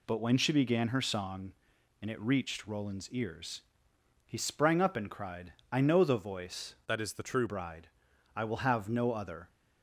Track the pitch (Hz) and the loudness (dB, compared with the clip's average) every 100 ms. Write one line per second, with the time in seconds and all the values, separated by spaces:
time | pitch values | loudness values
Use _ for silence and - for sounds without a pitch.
0 | - 110 117 131 - 147 127 117 117 131 | -2 -2 4 4 4 4 4 2 2 0
1 | 127 110 95 95 95 _ _ _ _ _ | -2 -2 -4 -6 -10 _ _ _ _ _
2 | 101 113 110 135 - - - 104 104 98 | -10 -6 0 0 0 -8 -6 -6 -6 -8
3 | - 123 107 80 85 - _ _ _ _ | -6 -4 -4 -6 -12 -14 _ _ _ _
4 | _ _ _ 113 - - 151 165 190 117 | _ _ _ -6 -6 4 4 6 4 0
5 | 101 - 98 87 87 - _ 127 143 175 | -8 -8 -8 -8 -12 -18 _ 2 6 6
6 | 165 120 101 95 90 - - - - 113 | 6 4 0 -8 -8 -10 -12 -14 -4 -2
7 | 107 - - 131 113 101 85 80 - _ | -2 -6 -2 0 0 -2 -6 -12 -18 _
8 | _ _ _ 104 110 110 131 120 101 120 | _ _ _ -6 -4 0 0 0 0 0
9 | 120 110 98 82 87 _ _ _ | 0 -2 -6 -12 -14 _ _ _